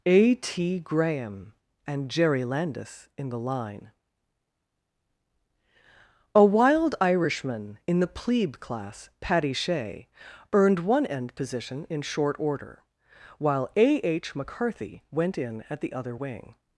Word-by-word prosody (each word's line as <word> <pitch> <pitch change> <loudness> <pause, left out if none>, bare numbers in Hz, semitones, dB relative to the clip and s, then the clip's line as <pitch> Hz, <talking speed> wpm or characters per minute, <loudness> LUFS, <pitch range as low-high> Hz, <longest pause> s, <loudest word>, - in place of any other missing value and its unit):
A 200 +7 +8
T 185 -6 -3
Graham 140 - -3 0.3
and 140 -2 -5
Jerry 145 -2 +2
Landis 135 0 -6
in 140 -2 -6
the 120 - -6
line. 115 -4 -6 2.4
A 210 -1 +10
wild 260 +10 +6
Irishman 135 - 0
in 175 0 +2
the 180 - +3
plebe 210 - -2
class, 115 -2 -11
Paddy 165 -7 +1
Shea, 145 - -3 0.5
earned 195 -2 +6
one 245 +11 +2
end 125 - -7
position 130 +2 -7
in 155 -3 -5
short 145 0 -1
order, 145 -8 -5 0.6
while 140 -3 0
A 245 +8 +6
H 165 - -3
McCarthy 210 - -6
went 170 +6 -1
in 110 -3 -6
at 150 - -8
the - - -5
other 125 -1 -7
wing. 120 -3 -10
150 Hz, 125 wpm, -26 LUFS, 125-180 Hz, 2.4 s, A